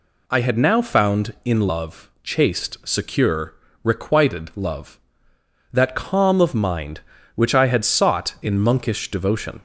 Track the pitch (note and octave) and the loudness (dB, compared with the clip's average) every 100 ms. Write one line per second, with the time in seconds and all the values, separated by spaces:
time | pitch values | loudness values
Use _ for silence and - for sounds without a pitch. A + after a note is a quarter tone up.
0 | _ _ _ B2+ B2 A2+ D3+ A#3 A#3+ A2+ | _ _ _ -2 0 2 2 2 2 2
1 | G#2 G2+ G#2+ - A#2+ A2 G2 E2 E2 - | 4 2 -2 -6 -2 0 0 -2 -6 -12
2 | - _ - - C3 - - - - - | -20 _ -8 0 0 0 -10 -12 -6 -6
3 | - - A#2+ D#2 D#2+ _ _ _ A2+ A2+ | -4 0 0 0 -6 _ _ _ -4 -4
4 | - D3+ C#3+ F2 E2 G2+ F#2 D2 D2 - | 2 2 2 0 -10 -6 -6 -6 -12 -20
5 | _ _ _ _ _ _ _ A#2+ C3 - | _ _ _ _ _ _ _ 0 0 -2
6 | - F#3+ F#3+ F#3+ E3+ A#2 G2 E2+ D2 D#2 | -2 2 4 4 2 2 -2 -2 -6 -12
7 | - - _ - - C#3 C3 A#2+ - - | -16 -20 _ -2 2 4 4 2 0 0
8 | F#3+ F2+ - - A2+ G2+ G#2+ C3 - G#2 | 0 0 -6 -8 -2 0 2 2 -2 -6
9 | - F#2 G2 G#2+ - - | -6 -4 -2 -2 -6 -10